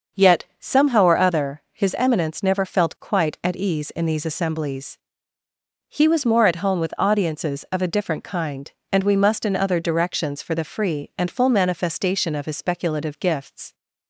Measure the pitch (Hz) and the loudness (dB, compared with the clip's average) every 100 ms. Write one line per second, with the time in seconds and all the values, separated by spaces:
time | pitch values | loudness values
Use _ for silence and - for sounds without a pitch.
0 | _ - 190 175 - _ - 262 285 240 | _ 4 6 6 0 _ 0 2 4 4
1 | 180 165 185 165 139 143 _ _ 190 - | 4 4 2 2 -2 -6 _ _ -2 0
2 | 262 220 160 - 190 190 190 - 165 - | 0 2 0 -2 -2 0 0 0 0 -2
3 | - 196 160 - 185 180 196 156 147 - | -4 0 0 -2 -4 -2 -2 -2 -4 -4
4 | 165 156 160 - 165 156 147 135 135 - | -2 -2 -4 -4 -4 -4 -6 -6 -10 -20
5 | _ _ _ _ _ _ _ _ _ - | _ _ _ _ _ _ _ _ _ 0
6 | 311 320 233 226 208 170 196 185 165 - | 2 2 2 4 2 2 -2 0 -2 0
7 | 196 214 175 156 151 143 - 180 180 202 | 0 2 0 -2 -4 -4 -6 -4 0 -2
8 | - 151 - 180 160 135 143 _ _ 196 | -2 -6 -4 -4 -4 -6 -12 _ _ 0
9 | 196 196 202 220 208 190 190 175 165 165 | 2 4 2 2 -2 0 0 0 0 0
10 | 175 - 151 143 - 165 156 - 202 151 | -2 -2 -4 -6 -4 -4 -4 -4 -2 -2
11 | 143 - 180 - 262 226 180 175 170 - | -6 -4 -4 0 2 4 2 0 -4 -2
12 | 185 190 170 151 143 151 - 175 170 156 | -2 -2 -2 -4 -4 -4 -4 -2 -2 -2
13 | 151 143 180 147 - - - _ _ _ | -4 -2 -2 -2 -6 -18 -20 _ _ _